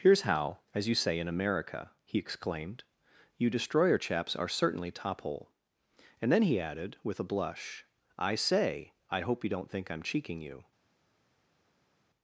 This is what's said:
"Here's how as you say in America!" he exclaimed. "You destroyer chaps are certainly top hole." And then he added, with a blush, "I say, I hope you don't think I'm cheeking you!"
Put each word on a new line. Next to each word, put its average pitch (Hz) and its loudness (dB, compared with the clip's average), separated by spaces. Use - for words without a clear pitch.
"Here's 190 10
how 76 0
as 104 0
you 117 4
say 85 2
in 85 -2
America!" 87 -2
he - -4
exclaimed. 90 -6
"You 120 2
destroyer 151 4
chaps - -2
are 87 -2
certainly 87 0
top 92 -6
hole." - -8
And 117 2
then 202 6
he 151 4
added, 80 -6
with 104 -4
a 95 -4
blush, 87 -4
"I 95 0
say, 110 0
I 95 -2
hope 120 -2
you 107 -2
don't 92 -4
think 92 -6
I'm 80 -6
cheeking 90 -6
you!" 67 -14